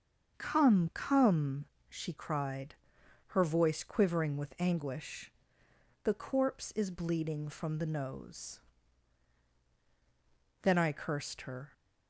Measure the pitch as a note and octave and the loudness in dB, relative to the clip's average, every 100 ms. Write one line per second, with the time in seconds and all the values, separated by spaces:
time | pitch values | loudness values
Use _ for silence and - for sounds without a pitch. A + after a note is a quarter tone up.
0 | _ _ _ _ - D#4 C#4 G3 E3 - | _ _ _ _ -2 6 8 6 4 -4
1 | - C#4 B3 E3 C#3+ C3+ D3 _ _ - | 2 6 6 4 0 -4 -10 _ _ -10
2 | - D#3+ - D3+ C#3 C3+ C3+ - _ _ | -10 -10 -6 -4 -4 -6 -12 -16 _ _
3 | - _ _ F#3+ E3 E3 E3 D#3+ - - | -20 _ _ 2 2 4 2 2 -4 2
4 | F#3+ E3+ D#3 C#3+ C#3+ - F3+ E3+ C#3+ C3+ | 2 2 0 -2 -6 -2 0 0 -4 -8
5 | - - - _ _ _ _ _ _ _ | -10 -14 -16 _ _ _ _ _ _ _
6 | - G#3 - C4+ C4 - - - G3 F3 | -4 -4 -2 0 0 -2 -8 -4 -6 -4
7 | E3+ E3 D#3 D3+ D3+ - D#3+ D#3 D#3+ D#3 | -4 -2 -2 -4 -8 -6 -6 -4 -4 -4
8 | C3 C3+ - - - - _ _ _ _ | -6 -8 -14 -16 -16 -16 _ _ _ _
9 | _ _ _ _ _ _ _ _ _ _ | _ _ _ _ _ _ _ _ _ _
10 | _ _ _ _ _ _ F#3+ F3+ E3 C#3+ | _ _ _ _ _ _ 2 4 2 -2
11 | - D3 - - - B2+ C#3+ _ _ _ | -6 -6 -6 -12 -12 -12 -14 _ _ _